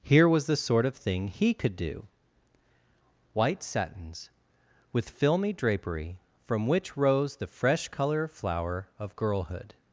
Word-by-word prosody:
Here 155 +4 +8
was 160 -3 +4
the 155 - +2
sort 130 -5 +3
of 135 -1 -1
thing 95 -5 -3
he 210 - +2
could 100 - -2
do - - -6 1.3
white - - +1
satins 85 -2 -6 0.6
with 120 - -1
filmy 175 +8 +2
drapery 90 - -3 0.3
from 110 -1 -1
which 175 +1 0
rose 140 0 +3
the - - -6
fresh 150 +6 +1
color 150 +3 -1
flower 90 - -4
of 105 -2 -9
girlhood. 100 -5 -4
125 Hz, 140 wpm, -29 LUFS, 95-150 Hz, 1.3 s, Here